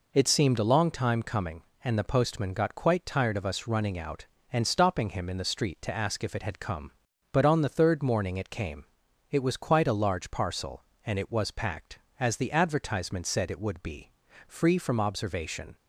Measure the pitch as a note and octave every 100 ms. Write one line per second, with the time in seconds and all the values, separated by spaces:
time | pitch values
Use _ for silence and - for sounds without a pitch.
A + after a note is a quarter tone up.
0 | _ C#3 B2+ - C#3 A#2 G#2+ C#3 E3+ -
1 | B2 A#2 - G#2+ F2 E2 _ _ B2+ G#2+
2 | G2+ B2+ B2 - F#2+ F#2 G2+ - E3 F3+
3 | - C#3+ A#2 G2+ G2 - - A2 G#2 F2
4 | D#2 D2+ - _ _ A#2+ A2+ - F3+ -
5 | G#2+ F#2 F2+ F#2 F#2 - G#2+ D2+ - F#2+
6 | G#2 - G#2+ G2+ - - - E2 D2 _
7 | _ _ _ C3+ C#3+ E3 C#3 - D#3+ D#3+
8 | C3+ A2 F#2+ F#2 - - F#2 D2 - _
9 | _ _ _ C#3+ C3 - - D#3+ D#3 G#2
10 | G#2 F#2 - - F#2+ - C#2 A#1+ _ _
11 | - G2 G2 A2+ G2 - G#2+ D2+ _ -
12 | _ _ A#2+ - A#2+ D#3 F3 D3 - G2+
13 | F2+ F#2+ F2 - F2+ E2+ G#2+ F2+ - C#2+
14 | - _ _ - - - E3 F3+ - A#2
15 | G#2 G2 G2+ F2+ D#2+ - D#2 D2+